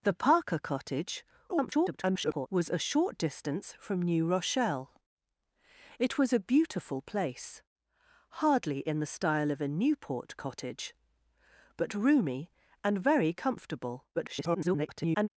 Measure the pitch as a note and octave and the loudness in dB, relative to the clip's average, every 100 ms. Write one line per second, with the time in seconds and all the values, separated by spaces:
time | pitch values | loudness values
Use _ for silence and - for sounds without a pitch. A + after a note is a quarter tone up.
0 | G#3 F3+ B3+ E4+ - D#3 - C3+ - C3 | 0 0 4 4 2 -6 -2 -6 -4 -6
1 | F3+ - - _ _ E4+ C4 D4 F#4 C#4 | -4 -10 -14 _ _ -2 0 0 0 0
2 | F#3+ F#3+ - D3+ C3 F3+ E3+ F3 - D4 | -2 0 -2 -4 -2 -2 0 -2 0 0
3 | F#4 - D#3+ - D3+ D#3 - - - F#3 | 0 -2 -4 -4 -6 -6 -8 -20 -6 -2
4 | F3 E3 E3 F3+ - C4 A3+ C3+ C3 _ | 0 2 2 0 0 0 0 -2 -6 _
5 | _ _ _ _ _ _ _ - - - | _ _ _ _ _ _ _ -20 -20 -2
6 | B3 - C4 A#3+ - C4+ D#4+ F3+ - C3+ | 0 2 4 4 4 4 4 -2 -4 -8
7 | - G#3 D#3+ A#2+ - - _ _ _ _ | -4 -2 -2 -4 -14 -18 _ _ _ _
8 | _ _ _ - D#4 C4+ - C#3 D#3 D3+ | _ _ _ 0 2 4 2 -2 0 -2
9 | D3+ - E3 D3+ D3 C#3+ C#3+ D3+ C4+ D4+ | -2 0 0 2 0 0 -2 0 0 0
10 | - B2+ - - C#3 - B2+ A#2+ - _ | -4 -8 -8 -10 -10 -8 -10 -8 -12 _
11 | _ _ _ _ _ - _ - E3+ G3+ | _ _ _ _ _ -20 _ -6 -4 2
12 | A#3+ D4 D#3+ B2+ E3 _ _ _ G3+ G3+ | 4 6 4 -2 -8 _ _ _ 0 2
13 | G3+ D4+ D#3+ F3 C4 - - D3+ B2 B2 | 4 4 4 2 -2 -4 -8 -6 -6 -8
14 | _ D#3+ D#3 - E3+ E3+ E3 E3 D3+ - | _ -6 -6 -6 0 0 2 0 -2 -2
15 | E3 E3 G#3+ | -2 0 0